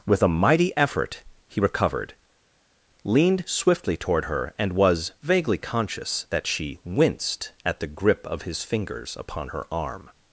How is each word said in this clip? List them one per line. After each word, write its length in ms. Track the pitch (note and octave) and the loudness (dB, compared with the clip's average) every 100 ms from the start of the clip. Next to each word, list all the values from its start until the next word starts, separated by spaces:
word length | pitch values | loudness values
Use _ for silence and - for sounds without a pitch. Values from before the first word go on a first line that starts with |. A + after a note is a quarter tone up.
| - | 2
With 160 | G2+ | 4
a 40 | F#2+ | 4
mighty 480 | E2 G#2 D#3+ F3+ | 4 4 4 2
effort 460 | - C#3+ - A#1+ - - - _ | 2 0 0 -4 -8 -16 -20 _
he 140 | - | 0
recovered, 540 | G2 - F#2 B1 G1+ - _ _ _ _ _ _ _ _ | 0 2 0 0 -8 -16 _ _ _ _ _ _ _ _
leaned 400 | - A#2+ F3 F#3 | 0 4 4 2
swiftly 520 | E3+ - - F3 - D#2+ | -2 0 2 2 0 -2
toward 300 | - E2 D2+ | 0 0 0
her 280 | C#2+ B1+ - | -4 -4 -4
and 160 | G2+ | -2
was 400 | F2+ F#2+ E2+ D#2+ _ | 4 4 4 -2 _
vaguely 360 | D3 F#3 D#3+ F#2 | 0 0 2 -2
conscious 680 | - A#2 G#2+ - - - - | -2 -4 -4 -6 -6 -8 -4
that 180 | D#2+ - | -4 -4
she 320 | - D2+ C2 | -4 -6 -8
winced 680 | E2+ G2+ D3+ - - - - _ | -6 2 2 2 -8 -8 -12 _
at 160 | F2+ - | -4 -4
the 80 | D#2 | -8
grip 360 | D2+ G#2 F#2 | 2 2 2
of 180 | D#2 E2 | -2 -8
his 200 | F#2 D#2+ | -6 -8
fingers 540 | - A2+ F#2 A#1 A#1+ - | -4 -4 -4 -8 -10 -12
upon 300 | - - C#2 | -10 -8 -8
her 180 | D2+ - | -8 -6
arm. 400 | E2 D2 F#2+ G2 _ _ | -6 -6 -8 -16 _ _